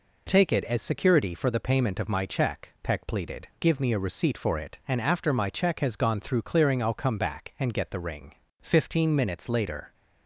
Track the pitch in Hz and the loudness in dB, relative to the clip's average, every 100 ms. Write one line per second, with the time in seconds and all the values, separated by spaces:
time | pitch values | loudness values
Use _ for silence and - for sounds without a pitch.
0 | _ _ - 190 196 107 - 120 - 147 | _ _ 2 4 6 2 0 -2 -2 2
1 | 185 170 - 85 131 113 - 135 117 92 | 4 4 2 -2 -2 -2 0 2 2 -2
2 | 101 98 98 - 127 73 - _ - 101 | -2 -2 -2 0 0 -2 -16 _ -2 -2
3 | - 104 85 65 - _ 165 139 131 107 | -2 -4 -4 -10 -12 _ 0 2 0 0
4 | 92 - 160 - 110 80 76 - - 123 | 0 0 0 0 -2 -2 -4 -12 -4 -2
5 | 120 170 160 127 98 - 175 - 139 113 | 0 0 0 0 0 0 -2 0 -4 0
6 | 117 107 - 123 - 165 147 131 113 110 | 0 0 -2 -4 0 2 4 2 0 0
7 | 135 104 92 71 - _ 127 110 90 92 | -2 0 -2 -4 -16 _ -2 -2 -4 -4
8 | 85 76 71 - _ _ - 165 - 165 | -6 -8 -14 -20 _ _ 2 2 2 0
9 | 160 147 110 104 - 117 95 73 - _ | 2 2 0 -4 -2 -2 -2 -6 -12 _
10 | _ _ | _ _